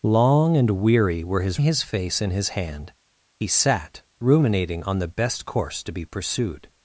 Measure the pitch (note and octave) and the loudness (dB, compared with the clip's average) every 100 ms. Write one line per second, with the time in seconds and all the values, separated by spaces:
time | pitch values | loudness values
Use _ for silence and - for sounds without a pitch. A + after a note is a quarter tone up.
0 | G#2+ A2 B2 D3 D#3+ D#3+ A#2+ F#2+ A2 A#2 | 4 4 6 4 4 4 2 2 4 4
1 | G2 E2+ E2+ F#2+ F#2+ F2+ D3 D#3 - G#2 | 2 0 -2 -2 -2 0 0 0 -4 -4
2 | F2+ - G2+ F#2+ G2 - E2 D2+ D2 _ | -4 -4 -2 -2 -4 -4 -6 -10 -14 _
3 | _ _ _ _ A2 - C#3+ G#2+ - - | _ _ _ _ -2 0 2 0 -4 -20
4 | _ _ A#2+ D#3 C3+ G2 E2+ E2+ F2+ F#2+ | _ _ 4 4 4 2 0 -4 -2 -2
5 | F2 - A#2+ - - A#2+ F2+ - - E2 | -4 -4 -4 -4 -6 -4 -4 -8 -10 -10
6 | - G2+ - - A2 - - _ | -8 -8 -6 -4 -4 -6 -16 _